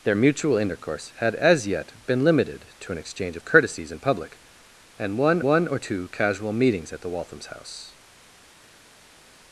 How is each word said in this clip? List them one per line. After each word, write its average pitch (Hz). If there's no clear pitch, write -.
Their 107
mutual 135
intercourse 85
had 113
as 147
yet 87
been 127
limited 131
to -
an 87
exchange 82
of 82
courtesies 101
in 78
public, 110
and 104
one 156
one 156
or 131
two 90
casual 104
meetings 107
at 78
the 90
Walthams' 85
house. -